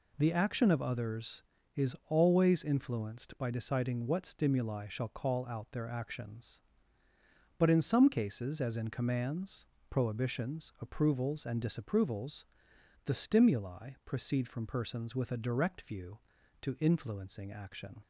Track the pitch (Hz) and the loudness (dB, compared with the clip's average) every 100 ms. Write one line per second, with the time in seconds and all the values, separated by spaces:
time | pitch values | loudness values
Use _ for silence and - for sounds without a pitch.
0 | _ - 151 175 180 - 226 147 131 120 | _ 0 2 4 0 4 6 6 2 -2
1 | 113 110 113 - _ _ _ - 135 131 | -2 -4 -8 -14 _ _ _ -2 -2 -2
2 | _ 160 175 180 185 175 151 139 - 117 | _ 4 6 6 6 4 2 0 0 -4
3 | 107 117 - - 127 120 - 131 123 120 | -4 -10 -14 -6 -4 -4 -2 -2 0 -2
4 | 120 175 - - 147 135 113 104 101 - | 0 -2 -4 -2 2 2 0 -6 -8 -6
5 | 117 - 135 127 123 117 104 127 117 120 | -8 -4 -2 -2 -2 -8 -8 -8 -6 -6
6 | - - 107 110 - - _ _ _ _ | -6 -10 -10 -14 -16 -20 _ _ _ _
7 | _ _ _ _ _ _ 165 165 156 233 | _ _ _ _ _ _ 4 6 4 6
8 | 269 180 104 - 120 151 120 113 113 - | 6 6 -2 -4 -6 -2 -2 -2 -4 -2
9 | 123 123 123 160 190 - - _ _ 135 | -2 0 -2 -4 -8 -12 -18 _ _ 0
10 | 117 107 127 - 120 160 - _ 117 - | 0 0 -2 -2 -4 -6 -10 _ -12 0
11 | 151 131 131 151 131 117 110 - - 214 | 2 2 -2 -4 -4 -2 -2 -4 0 2
12 | 180 104 135 - - _ _ _ _ _ | 2 -2 -6 -10 -16 _ _ _ _ _
13 | - 123 - 214 240 123 95 87 123 135 | -4 -4 4 6 6 4 -4 -12 -14 -16
14 | - 135 - 139 123 123 110 127 110 120 | -8 -6 -2 -2 -2 -6 -4 -4 -4 -6
15 | 117 127 120 120 120 120 175 - - 101 | -6 -4 -4 -4 -2 0 0 -4 -10 -10
16 | 90 104 _ _ _ _ - 127 156 170 | -10 -14 _ _ _ _ -8 2 2 2
17 | 117 101 95 - 98 104 98 - 107 104 | 0 -8 -8 -10 -10 -10 -12 -12 -14 -14